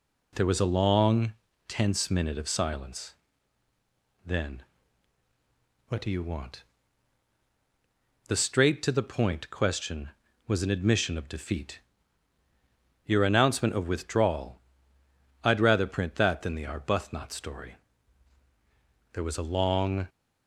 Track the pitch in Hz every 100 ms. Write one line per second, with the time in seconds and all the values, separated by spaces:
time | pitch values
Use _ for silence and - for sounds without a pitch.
0 | _ _ _ - 92 92 95 92 98 101
1 | 110 113 113 - _ _ - - 104 98
2 | - 92 78 71 71 - 80 71 65 62
3 | - _ _ _ _ _ _ _ _ _
4 | _ _ 87 90 71 67 - _ _ _
5 | _ _ _ _ _ _ _ _ _ 113
6 | 104 90 85 80 67 - _ _ _ _
7 | _ _ _ _ _ _ _ _ _ _
8 | _ _ _ 101 - - 139 151 - 131
9 | 107 - 107 80 - - 101 87 - 80
10 | 71 _ _ _ - 98 95 98 98 113
11 | - 85 73 80 - 87 71 - _ _
12 | _ _ _ _ _ _ _ _ _ _
13 | - 104 98 107 131 127 113 101 87 87
14 | - 113 107 76 64 - _ _ _ _
15 | _ _ _ _ 120 110 113 104 95 -
16 | 87 - 104 85 92 80 71 73 71 101
17 | - 71 - - - 69 65 - _ _
18 | _ _ _ _ _ _ _ _ _ _
19 | _ 90 82 78 82 92 92 92 95 98
20 | 92 _ _ _